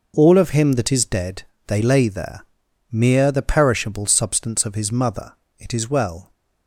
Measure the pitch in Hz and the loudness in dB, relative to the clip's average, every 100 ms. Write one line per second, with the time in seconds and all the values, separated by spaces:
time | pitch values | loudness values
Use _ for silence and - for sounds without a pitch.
0 | _ - 156 185 180 147 151 123 113 131 | _ 4 6 6 4 2 2 0 0 -2
1 | - 101 90 101 - _ - 104 117 135 | -2 -4 -6 -10 -18 _ -6 -2 2 2
2 | 117 92 - - - _ _ _ _ 110 | 2 -2 -12 -14 -20 _ _ _ _ 0
3 | 123 131 139 139 - - 143 107 110 104 | 2 4 2 0 0 2 2 2 -4 -8
4 | 104 - 107 - 113 110 107 101 104 120 | -2 -2 0 -4 -4 -4 -4 -4 -4 -2
5 | 123 101 - _ _ _ - 117 113 143 | -2 -4 -14 _ _ _ -8 -6 -2 -2
6 | 104 85 - _ _ _ | -2 -6 -18 _ _ _